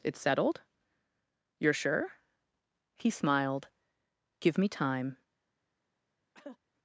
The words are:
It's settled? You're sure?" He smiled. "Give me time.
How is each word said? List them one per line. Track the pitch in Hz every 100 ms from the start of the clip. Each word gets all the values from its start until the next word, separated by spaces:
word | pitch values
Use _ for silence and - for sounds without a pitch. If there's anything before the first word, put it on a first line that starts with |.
It's | - -
settled? | 143 139 233 - _ _ _ _ _ _ _ _ _ _
You're | 151 147
sure?" | 139 151 370 - _ _ _ _ _ _ _
He | _ 233
smiled. | - 151 139 135 135 - _ _ _ _ _ _ _
"Give | 175 156
me | 196
time. | - 139 131 131 131 _ _ _ _ _ _ _ _ _ _ _ - 285 240 _ _